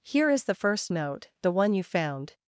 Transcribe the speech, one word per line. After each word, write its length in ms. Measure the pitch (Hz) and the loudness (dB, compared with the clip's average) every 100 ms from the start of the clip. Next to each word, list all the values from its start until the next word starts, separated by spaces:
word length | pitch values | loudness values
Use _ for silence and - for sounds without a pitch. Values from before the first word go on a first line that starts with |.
Here 280 | - 277 302 | 0 2 4
is 140 | 277 | 2
the 100 | - | 0
first 400 | 190 202 214 - | -2 0 -2 -2
note, 380 | 170 143 139 - _ | -4 -4 -8 -14 _
the 100 | 180 | 0
one 220 | 180 208 | 2 2
you 100 | 196 | 2
found. 540 | 180 180 156 139 143 _ _ | 0 -2 -2 -6 -10 _ _